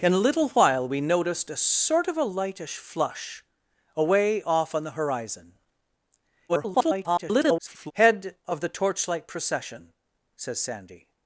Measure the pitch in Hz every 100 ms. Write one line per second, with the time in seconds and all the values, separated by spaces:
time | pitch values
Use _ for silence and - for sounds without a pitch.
0 | 175 185 233 311 302 247 165 131 127 139
1 | 147 175 170 165 - 156 - - - 320
2 | 349 320 254 185 190 190 160 - - 165
3 | 143 - - - _ _ _ _ _ -
4 | 156 196 208 214 165 165 156 156 156 139
5 | 151 123 113 92 85 _ _ _ _ _
6 | _ _ _ _ - 170 202 185 320 196
7 | 185 175 170 233 302 165 - - 156 -
8 | 226 214 190 - - 160 165 - 196 190
9 | - 170 - 170 - 147 - 117 82 _
10 | _ _ _ _ - 113 - 107 95 87
11 | _ _